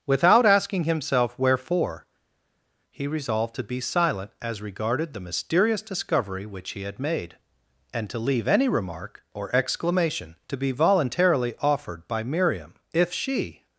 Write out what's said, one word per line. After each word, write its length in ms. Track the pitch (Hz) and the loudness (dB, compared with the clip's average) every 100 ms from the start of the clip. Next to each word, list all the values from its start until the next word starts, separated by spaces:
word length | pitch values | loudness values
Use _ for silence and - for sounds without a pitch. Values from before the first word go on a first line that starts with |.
| - | 0
Without 400 | 135 170 226 233 | 2 6 6 6
asking 380 | 196 - 185 | 4 2 -2
himself 520 | 156 160 - 131 120 - | 0 -2 2 2 2 2
wherefore, 680 | 131 131 - 180 113 80 _ _ _ _ _ _ _ _ _ | 2 2 2 0 0 -4 _ _ _ _ _ _ _ _ _
he 160 | - 143 | -8 -4
resolved 480 | 151 135 110 117 - | -2 0 0 0 -4
to 80 | |
be 160 | 104 123 | -6 -6
silent 520 | - 180 170 101 101 _ | -2 0 0 0 -8 _
as 200 | 117 110 | -8 -6
regarded 520 | 104 95 110 127 160 | -8 -4 -2 -2 -2
the 60 | 110 | -6
mysterious 640 | 90 - - 165 220 214 | -6 -8 -2 2 2 0
discovery 640 | - 185 - 156 98 95 107 | -6 -10 0 0 0 -6 -6
which 260 | 98 90 | -10 -10
he 100 | 104 | -8
had 180 | 98 101 | -8 -4
made, 380 | 139 160 87 - _ _ _ _ _ | -4 -4 -6 -14 _ _ _ _ _
and 160 | 120 104 | -6 -4
to 100 | 117 | -2
leave 280 | 120 127 107 | 0 0 2
any 200 | 202 269 | 2 4
remark 560 | 139 92 82 101 - _ | 0 -2 -8 -12 -14 _
or 200 | 104 101 127 | -8 0 0
exclamation 800 | 127 - 165 180 165 - 82 85 - | 0 -2 0 0 0 -4 -10 -16 -10
to 100 | 131 | -4
be 140 | 135 | -2
voluntarily 840 | 123 165 196 127 - 180 143 120 - | 2 4 4 2 2 2 2 0 0
offered 460 | 143 147 - 85 - | 0 0 -4 -12 -4
by 160 | 110 | -4
Miriam. 500 | 113 165 180 95 76 _ _ | -2 0 0 0 -8 _ _
If 220 | 165 175 | 0 0
she 480 | - - 262 92 - _ | -2 -4 -2 -4 -8 _